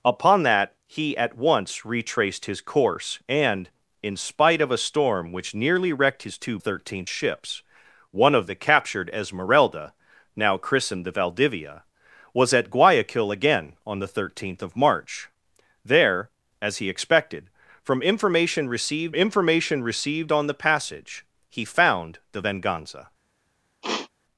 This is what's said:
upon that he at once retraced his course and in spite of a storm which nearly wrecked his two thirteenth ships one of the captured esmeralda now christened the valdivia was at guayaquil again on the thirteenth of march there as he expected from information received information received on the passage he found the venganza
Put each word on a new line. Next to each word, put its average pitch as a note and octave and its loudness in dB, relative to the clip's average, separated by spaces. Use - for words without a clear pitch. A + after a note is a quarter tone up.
upon F3 4
that G#2 2
he D3+ -4
at - -4
once A#2+ 0
retraced A2+ -4
his G2 -6
course - -2
and A#2+ 0
in G2+ -6
spite D#3+ 2
of C#3 0
a A#2+ 0
storm G#2 -2
which F2+ -10
nearly E3+ -2
wrecked C3+ 0
his G2+ -14
two A#2 -6
thirteenth F#2+ -6
ships - -6
one C3 4
of G#2 2
the F#2+ -8
captured G#2+ 2
esmeralda G2 0
now G2+ 0
christened G2 -4
the F#2 -6
valdivia F2 -2
was B2+ 4
at A#2 2
guayaquil B2 4
again G2+ 0
on G2+ -6
the F#2+ -4
thirteenth F#2+ -6
of F#2 -10
march B2 0
there G#2+ 2
as G#2 -4
he G2 -4
expected F#2+ 0
from C3 0
information E3+ 0
received D3+ -4
information E3 2
received D3+ -4
on D3 2
the D3 -4
passage - -4
he A#2 -8
found G2 2
the G#2 -8
venganza F2+ -4